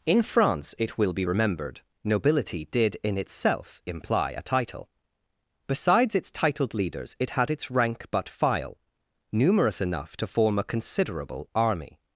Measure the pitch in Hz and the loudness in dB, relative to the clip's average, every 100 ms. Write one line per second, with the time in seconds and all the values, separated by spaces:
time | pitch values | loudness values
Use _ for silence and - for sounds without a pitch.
0 | - 214 220 - 185 78 73 - 76 - | 4 2 4 4 4 2 -4 -4 -4 2
1 | 98 87 87 95 110 82 71 64 _ _ | 0 2 0 2 2 -2 -6 -10 _ _
2 | 107 107 135 156 107 85 78 120 110 - | 0 2 2 2 -2 -8 -4 2 2 0
3 | 104 95 95 - 110 - - - - 82 | -4 -4 -4 0 0 -2 -8 -14 -10 -10
4 | - 110 69 64 - 131 123 - - _ | -2 0 0 -6 -2 -2 -2 -10 -16 _
5 | _ _ _ _ _ _ - 135 - 202 | _ _ _ _ _ _ -4 0 4 4
6 | 247 196 - - 156 - 131 107 92 71 | 4 0 -4 -2 -2 0 -2 0 -2 -4
7 | 62 - 127 - 123 151 - 127 117 117 | -10 -4 -2 0 0 -2 -2 0 0 -2
8 | - 98 - - 143 98 65 - _ _ | -2 -4 -4 0 0 0 -4 -12 _ _
9 | _ _ _ 110 143 214 120 - 92 82 | _ _ _ 2 4 4 2 0 -2 -2
10 | 80 - 107 - 107 104 - 117 - - | -6 -8 -2 2 2 2 -2 -4 -2 0
11 | 170 82 69 65 - 113 113 90 71 73 | 0 -2 -8 -10 -4 0 0 0 -6 -18
12 | _ | _